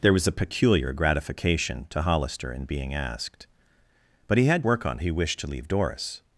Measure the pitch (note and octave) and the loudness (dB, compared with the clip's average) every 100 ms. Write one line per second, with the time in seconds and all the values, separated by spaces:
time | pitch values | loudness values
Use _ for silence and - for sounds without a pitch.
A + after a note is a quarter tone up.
0 | G#2 F#2+ F2 - - - B2+ F#2 C2 C2+ | 6 6 2 -2 -6 2 4 4 2 0
1 | D#2 D2 - C#2+ F2 E2 - C2 C#2+ D2 | 2 2 -2 -2 0 0 -2 -8 -6 -2
2 | D#2+ E2 C#2 - C2 B1 C2+ C#2+ C2+ C#2+ | 0 0 0 -6 -8 -8 -6 -6 -4 -4
3 | C2+ A#1 - _ - _ _ _ _ _ | -6 -8 -12 _ -20 _ _ _ _ _
4 | _ _ - A2 C3 E3+ A#2 A#2 D2+ A#1+ | _ _ 0 2 4 2 2 0 -2 -2
5 | E2+ E2 E2 - C#2+ C#2+ C#2 G2 D#2+ G#1+ | -2 0 -2 -2 -6 -8 -2 0 0 -4
6 | - - _ | -12 -12 _